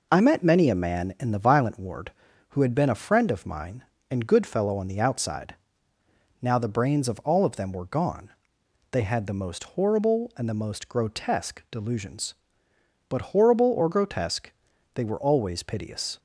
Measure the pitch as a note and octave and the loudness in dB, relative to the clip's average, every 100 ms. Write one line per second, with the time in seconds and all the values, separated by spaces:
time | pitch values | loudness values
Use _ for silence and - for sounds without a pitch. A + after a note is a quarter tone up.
0 | _ E3+ A#3+ D#4+ E3+ F3 D3+ F#2 F2 F2 | _ 4 6 4 4 6 4 2 0 -2
1 | F#2 - B2 G#2 A#2 D3 A2+ - F#2 - | -4 -4 -4 2 4 4 2 -4 -10 -10
2 | F2+ _ _ _ _ C#3 C3 A#2+ C#3+ G#2+ | -14 _ _ _ _ 0 0 2 0 0
3 | - A3 A#3 G2+ - D#2+ D#2 A#2 _ _ | 0 2 2 -2 -6 -8 -10 -12 _ _
4 | _ B2+ A2+ A#3 G#3 A#2 G2+ G2 F#2+ F#2+ | _ -6 4 2 4 -2 0 -2 -4 0
5 | B2 C3 - D2 - - _ _ _ _ | 0 0 -6 -6 -12 -20 _ _ _ _
6 | _ _ _ _ B2 B2 A#2 A2 B2+ D3 | _ _ _ _ 0 2 2 2 2 2
7 | B2 A2 - F3 F3 - F#2+ F#2+ F2+ C#3+ | 0 -4 0 2 2 -2 -6 -6 -4 -2
8 | E3+ - - _ _ _ _ _ _ B2+ | -2 -4 -16 _ _ _ _ _ _ -2
9 | F#2+ A#2+ G#2 G2 F#2+ - - - G3 G#3+ | 0 -2 -2 -6 -6 -8 -10 -2 0 2
10 | A3 A3+ A#3+ - A#2 G#2+ G#2+ G2+ - B2 | 2 0 -4 -6 -4 -4 -4 -8 -4 -2
11 | A2 - - C#3+ - - _ A#2 G#2 A#2+ | -2 -4 -2 -2 -4 -14 _ -8 -4 -4
12 | F#2+ C2+ - - _ _ _ _ _ _ | -6 -10 -10 -12 _ _ _ _ _ _
13 | _ B2+ - F#3+ A3+ A#3 B3 - E3 G3+ | _ -6 -2 4 4 6 2 2 0 0
14 | G3 - E2+ - - _ _ _ _ - | -2 -2 -4 -6 -10 _ _ _ _ -6
15 | A2 A2 C#3 D3 G2 F2 - G#2+ E2+ - | -4 -2 2 2 0 -6 -8 -8 -8 -8
16 | - - | -8 -8